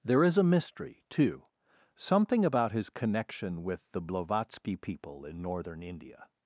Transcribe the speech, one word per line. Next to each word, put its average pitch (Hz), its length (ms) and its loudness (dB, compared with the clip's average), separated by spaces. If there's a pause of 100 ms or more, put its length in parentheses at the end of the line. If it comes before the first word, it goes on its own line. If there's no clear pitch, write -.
There 127 200 6
is 175 140 6
a 196 60 6
mystery, 170 680 0
too 110 360 2 (500)
something 214 480 2
about 120 280 2
his 110 180 -2
connection 104 720 -4
with 90 280 -6
the 92 100 -4
Blavatsky 92 760 -4
people 71 480 -10
in 78 160 -12
Northern 87 440 -6
India. 80 460 -14 (160)